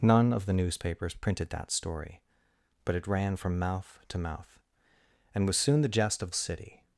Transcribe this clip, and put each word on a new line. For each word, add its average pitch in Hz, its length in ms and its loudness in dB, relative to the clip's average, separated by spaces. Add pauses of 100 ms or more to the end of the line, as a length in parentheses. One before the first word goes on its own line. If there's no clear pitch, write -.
None 117 300 6
of 101 140 -2
the 98 60 0
newspapers 87 600 -2
printed - 380 -2
that - 180 -8
story, 82 520 -6 (640)
but 87 100 0
it 90 100 -4
ran 98 300 0
from 90 240 -2
mouth 92 480 -4
to - 100 -6
mouth, 82 420 -8 (760)
and 101 100 2
was 95 120 2
soon 147 240 4
the 123 140 0
jest 107 280 2
of 90 80 -8
city. - 520 -8 (160)